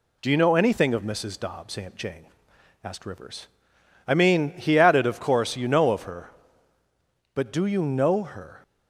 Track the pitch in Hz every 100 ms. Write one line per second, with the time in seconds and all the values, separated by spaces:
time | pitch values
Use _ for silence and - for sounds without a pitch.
0 | _ _ 127 143 165 165 226 226 143 113
1 | 104 104 107 95 95 73 - - 92 -
2 | 104 80 85 _ _ _ _ _ 101 -
3 | 101 87 64 - - _ _ _ _ _
4 | - 151 180 175 147 - - 151 175 143
5 | 120 117 - 123 110 127 120 147 147 98
6 | - 87 - _ _ _ _ _ _ _
7 | _ _ _ - 131 143 196 202 151 131
8 | 143 196 170 104 78 - _ _